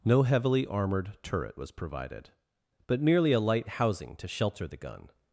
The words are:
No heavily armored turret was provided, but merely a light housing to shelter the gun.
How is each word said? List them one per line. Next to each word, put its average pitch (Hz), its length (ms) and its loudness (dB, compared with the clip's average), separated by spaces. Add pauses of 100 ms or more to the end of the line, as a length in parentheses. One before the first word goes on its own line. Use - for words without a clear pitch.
No 127 200 6
heavily 131 420 2
armored 98 580 -2
turret 69 340 -4
was 71 160 -12
provided, 67 580 -10 (560)
but 123 140 0
merely 160 320 4
a 113 80 4
light 110 260 0
housing 101 500 -2
to - 120 -10
shelter - 380 -2
the 71 100 -12
gun. 52 340 -14 (220)